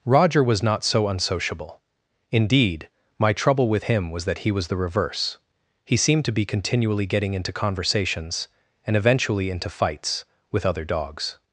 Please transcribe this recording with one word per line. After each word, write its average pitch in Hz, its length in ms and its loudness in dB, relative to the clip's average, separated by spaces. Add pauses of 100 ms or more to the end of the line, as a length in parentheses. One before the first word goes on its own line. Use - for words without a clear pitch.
Roger 147 380 6
was 113 200 4
not 107 200 2
so 107 240 2
unsociable. 90 720 -4 (520)
Indeed, 110 560 2 (320)
my 107 140 4
trouble 135 340 2
with 107 180 0
him 98 280 0
was 85 140 -6
that 90 140 -2
he 110 120 0
was 95 160 -2
the 95 100 -4
reverse. 90 640 -2 (460)
He 123 120 0
seemed 151 280 2
to 127 60 -2
be 107 140 0
continually 104 600 0
getting 98 260 0
into 95 180 -4
conversations, 92 960 -4 (380)
and 107 100 0
eventually 107 540 2
into 90 200 -6
fights, - 560 -4 (260)
with 104 140 -2
other 87 200 0
dogs. 76 540 -6 (140)